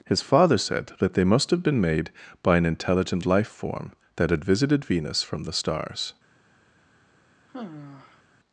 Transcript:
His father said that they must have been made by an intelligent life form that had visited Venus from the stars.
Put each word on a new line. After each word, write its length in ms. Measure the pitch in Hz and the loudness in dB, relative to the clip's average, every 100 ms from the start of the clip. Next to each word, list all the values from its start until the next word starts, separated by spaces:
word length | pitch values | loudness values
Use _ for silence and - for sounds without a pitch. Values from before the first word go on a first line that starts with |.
His 180 | - 95 | -2 -4
father 340 | - 139 180 104 | 2 4 6 4
said 360 | - - - - | 0 -6 -6 -2
that 140 | 95 | 0
they 100 | - | 2
must 280 | 92 117 - | 4 2 2
have 100 | 175 | 0
been 180 | 165 135 | 0 0
made 300 | 85 80 82 - - - | 0 0 -4 -12 -20 -4
by 160 | - 87 | 2 4
an 80 | |
intelligent 600 | 85 82 - 92 90 92 | 2 -2 0 0 0 -2
life 220 | 90 95 113 | 0 0 0
form 440 | - 80 - - - _ | -8 -10 -8 -10 -16 _
that 160 | - 85 | -4 0
had 120 | 82 | 0
visited 400 | 95 98 139 143 | 0 0 2 0
Venus 380 | - 87 73 - | 0 -2 -2 -6
from 240 | - - | -6 -8
the 80 | - | -6
stars. 600 | - - 78 - - - - _ _ _ _ _ _ _ _ _ _ _ _ _ 262 202 151 143 139 - _ _ _ _ | -6 -4 -4 -8 -10 -12 -14 _ _ _ _ _ _ _ _ _ _ _ _ _ -16 -14 -14 -18 -20 -20 _ _ _ _